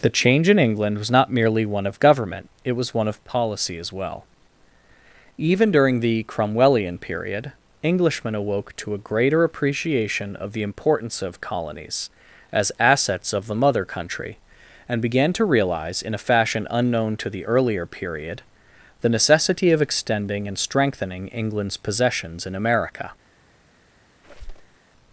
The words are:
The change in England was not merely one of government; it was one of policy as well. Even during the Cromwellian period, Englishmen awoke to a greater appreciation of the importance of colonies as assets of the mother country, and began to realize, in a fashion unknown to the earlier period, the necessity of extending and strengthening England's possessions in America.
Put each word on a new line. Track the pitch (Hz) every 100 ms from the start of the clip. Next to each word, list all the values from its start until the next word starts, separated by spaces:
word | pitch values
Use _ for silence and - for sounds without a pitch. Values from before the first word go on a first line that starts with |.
The | 123
change | - 123 135 170
in | 208
England | 123 107 104 104
was | 107
not | 127 -
merely | 123 113 110
one | 107 101
of | 98 -
government; | 143 139 101 92 - _
it | 127
was | 123 123
one | 120 107
of | 101
policy | - 123 117 101 - 85
as | 90
well. | 92 90 - - _ _ _ _ _ _ _ - - _ -
Even | 156 190 220
during | 156 135 123
the | 117 113
Cromwellian | 107 - 107 110 135 127 92 87
period, | - 87 95 101 131 - _ _
Englishmen | 151 180 170 - 117
awoke | 107 104 101 - -
to | -
a | 104 -
greater | 107 131 156
appreciation | 165 - 143 139 165 135 104 - 101 -
of | 101
the | 107
importance | 104 - 156 151 113 -
of | 95 -
colonies | - 92 80 76 - - - _ - - _
as | 107 101 -
assets | 120 135 - 92 -
of | 101
the | 110
mother | 110 139 117
country, | 92 - 85 - - - _ - - - -
and | 117
began | 117 123 151
to | 175
realize, | 214 123 92 82 80 92
in | -
a | 107
fashion | - 120 113 110 104
unknown | 117 123 117 110 107
to | 104
the | 98
earlier | 101 123 127 101 85
period, | - 92 78 78 120 - _ _ - - _
the | 120
necessity | 113 - 156 - 180 180
of | 160
extending | 147 - - 107 101 104 104
and | 98
strengthening | - 135 139 - 92 92 98
England's | 117 110 107 101 -
possessions | - 101 123 - 85 85 92
in | 95
America. | 110 117 82 - - - _ _ _ _ _ _ _ _ _ _ - - - - - _ _ _ _